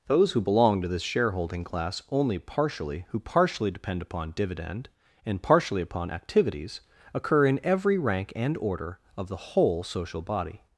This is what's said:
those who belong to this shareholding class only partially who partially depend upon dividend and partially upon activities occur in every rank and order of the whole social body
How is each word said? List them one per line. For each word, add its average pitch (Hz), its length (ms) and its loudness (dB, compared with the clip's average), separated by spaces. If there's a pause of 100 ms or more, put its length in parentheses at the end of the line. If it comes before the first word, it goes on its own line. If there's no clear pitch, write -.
those 180 240 4
who 117 100 2
belong 101 400 4
to 90 60 -2
this 87 160 -2
shareholding 92 600 -2
class 85 460 -4
only 135 300 0
partially 87 680 -4
who 113 100 -2
partially 139 520 2
depend 90 300 -6
upon 80 300 -6
dividend 90 580 -4 (360)
and 101 160 -2
partially 147 400 4
upon 87 300 -4
activities 85 720 -2 (320)
occur 143 320 4
in 135 180 4
every 190 340 2
rank 101 380 0
and 131 220 -2
order 87 420 -4 (180)
of 98 100 -6
the 98 100 -6
whole 95 460 2
social 85 380 -6
body 90 420 -6 (140)